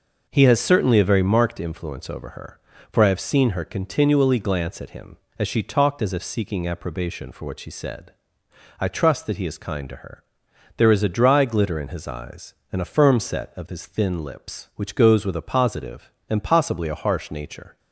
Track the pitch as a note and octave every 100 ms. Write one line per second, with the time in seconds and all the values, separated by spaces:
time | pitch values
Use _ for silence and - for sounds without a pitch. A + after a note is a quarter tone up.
0 | _ _ _ C#3 C3+ A#2 - F3+ D3 A2+
1 | F#2+ G2 F#2+ A2+ A#2 - E2+ D#2+ D#2+ C#2
2 | - C#2+ B1 G1+ - - _ - - -
3 | G#2 F#2 - C#3+ B2+ E2+ D#2+ F#2+ F#2 -
4 | D3 D3 C3+ B2+ G2+ F#2 E2+ - E2 -
5 | G1+ - _ - G#2+ A#2 G2+ - C#3+ -
6 | G2+ F#2 - - G#2+ F#2+ F2 F2 F2+ D#2+
7 | F2 - B1+ - D2 C2+ - - C#2 A1
8 | - _ _ _ _ _ - _ F#2+ -
9 | D#3+ C#3+ - G2 F2 - - D2+ C2+ C2
10 | - - _ _ _ _ _ - A2+ G#2
11 | G2+ F2+ B2 C#3+ C3+ G#2+ G2 D#2+ C#2+ E2
12 | - A#1+ A#1+ E2 - _ _ F#2 F2+ -
13 | C#3+ B2 - D2 A1+ - D#2+ F2 - -
14 | G2 F2 D2 - - - - - G2+ -
15 | A2+ A2 G2+ E2 - C3 B2 - B1 A#1+
16 | _ _ _ G#2+ - E3 - E2+ E2 D2+
17 | G#2+ F2+ - D#2 D2 - - _ _